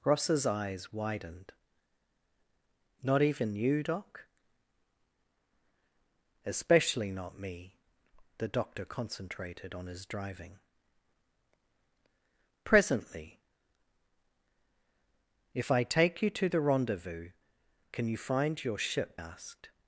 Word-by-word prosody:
Ross's 150 0 +3
eyes 100 -3 -3
widened. 105 -5 -7 1.5
"Not 135 +2 +4
even 140 -8 +2
you, 135 +8 +1
Doc?" 165 +6 -6 2.2
"Especially 130 - +4
not 95 0 -10
me." 95 -1 -11 0.6
The - - -3
doctor - - -4
concentrated 95 -5 -9
on 90 0 -10
his 90 +1 -11
driving. 100 -1 -10 2.0
Presently: 80 -1 +3 2.1
"If 125 - -4
I 125 - +5
take 170 - +3
you 210 - +3
to 190 -1 0
the 170 -2 +2
rendezvous, 95 - -1 0.6
can 120 - -3
you 115 0 -2
find 145 +6 -1
your 115 -6 -3
ship - - -2
asked. - - -14
110 Hz, 90 wpm, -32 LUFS, 95-145 Hz, 2.2 s, I